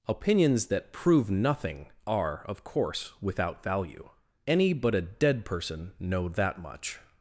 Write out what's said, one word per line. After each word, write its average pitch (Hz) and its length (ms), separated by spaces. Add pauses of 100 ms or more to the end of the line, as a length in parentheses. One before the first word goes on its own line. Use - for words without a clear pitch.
Opinions 143 600
that - 280
prove 147 360
nothing 95 600 (160)
are, 87 380
of - 180
course, - 580
without 92 420
value 95 460 (400)
any 185 240
but 120 220
a 92 60
dead 117 440
person 85 540
know 90 300
that 92 280
much. 78 420 (220)